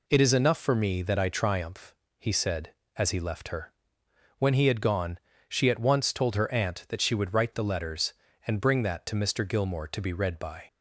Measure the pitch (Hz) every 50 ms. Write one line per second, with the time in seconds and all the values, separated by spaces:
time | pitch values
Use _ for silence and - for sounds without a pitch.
0 | _ _ 151 139 139 127 127 127 127 151 165 - - - 127 110 107 98 92 90
1 | 90 101 101 95 95 95 - - - 104 98 92 85 82 95 - - - _ _
2 | _ _ _ _ - 113 98 - - 95 85 80 80 - _ _ _ _ _ -
3 | 104 92 - 90 82 85 80 - - - - 80 80 - _ _ _ _ _ _
4 | _ _ _ _ _ _ _ _ 135 139 131 135 143 135 123 110 107 113 104 92
5 | 87 85 87 - _ _ _ _ _ _ - - 135 123 117 - 110 127 139 139
6 | 131 - - - 131 120 104 101 110 - 131 117 101 90 87 - - _ - 104
7 | - - 117 101 101 90 98 110 117 117 _ - 107 104 95 85 82 82 80 80
8 | - - - _ _ _ _ _ _ - 110 101 - 135 135 131 113 98 87 80
9 | _ - - 104 104 101 - - 107 92 - 107 98 95 90 80 78 78 - -
10 | 95 95 87 87 98 92 85 82 - 78 78 80 - - _ _